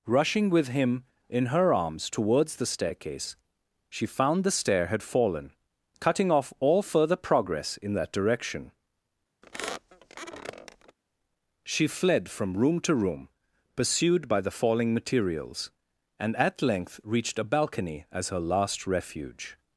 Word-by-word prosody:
Rushing 210 -2 +3
with 165 -6 +3
him 125 -1 0 0.3
in 125 +1 0
her 175 +7 +4
arms 80 -2 -2
towards 130 +8 +2
the 125 - -3
staircase, 70 - -4 0.5
she - - -3
found 155 +8 +1
the 195 - +2
stair 90 - +2
had 110 +4 -3
fallen 90 - 0 0.5
cutting 170 +2 +2
off 140 -2 +2
all 160 +9 +5
further 165 -1 +2
progress - - 0
in 100 0 -7
that 100 - -2
direction. - - -2 2.9
She 155 -2 +2
fled 185 +3 +2
from 95 -4 -5
room 145 +10 +3
to - - +2
room, 85 - -2 0.5
pursued 170 -2 +3
by 100 - +3
the - - -4
falling 115 -1 +1
materials, 95 - -2 0.4
and 110 +1 -3
at 190 -4 +1
length 100 -10 -1
reached 115 +1 -2
a 110 - -1
balcony 95 - -2
as 90 0 -3
her 95 - -4
last 90 +5 -1
refuge. 80 -8 -5
120 Hz, 135 wpm, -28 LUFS, 95-155 Hz, 2.9 s, all